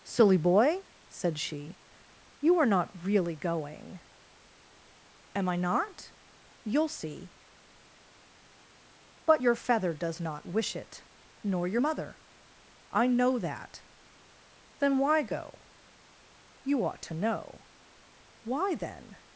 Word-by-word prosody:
"Silly 205 -6 +6
boy," 220 - +4 0.3
said 170 -3 -3
she, 150 +2 -6 0.6
"you 340 +4 +5
are 315 - +5
not 185 -4 +1
really 190 -4 +2
going." 160 +1 -6 1.3
"Am 195 -2 0
I 180 - +1
not? 180 - -1 0.5
You'll 295 +8 +1
see." 175 - -9 1.9
"But 315 -4 +6
your 240 -1 +4
feather 225 -8 +1
does 165 +2 -5
not 155 -3 -6
wish 220 +6 -1
it, - - -11 0.4
nor 180 -4 -1
your 230 +6 +1
mother." 300 +4 -2 0.7
"I 235 - +4
know 250 0 +3
that." - - -8 0.9
"Then 280 -1 +3
why 305 +3 +4
go?" - - -8 1.0
"You 275 -3 +1
ought - - -4
to 165 - -7
know." 220 +7 -3 0.8
"Why, 310 - -1
then?" - - -10
210 Hz, 110 wpm, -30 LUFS, 175-270 Hz, 1.9 s, Silly